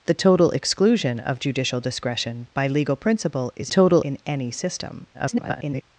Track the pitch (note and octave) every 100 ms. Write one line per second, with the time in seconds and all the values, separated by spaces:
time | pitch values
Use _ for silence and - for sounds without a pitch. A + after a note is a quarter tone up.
0 | - E3 F#3+ F#3 E3+ C3+ - - G3+ A#3+
1 | C3+ A#2 B2+ B2 C#3+ C3+ C3 B2 B2+ -
2 | B2 A#2 A#2 A#2+ A#2+ - C3+ C#3+ C#3+ C3+
3 | G#3+ A3+ E3 C#3 B2 - C#3+ - F#3 E3+
4 | D3 C3+ - C#3+ B2 - F3+ - - -
5 | - - - A#3 - - D3+ D3+ _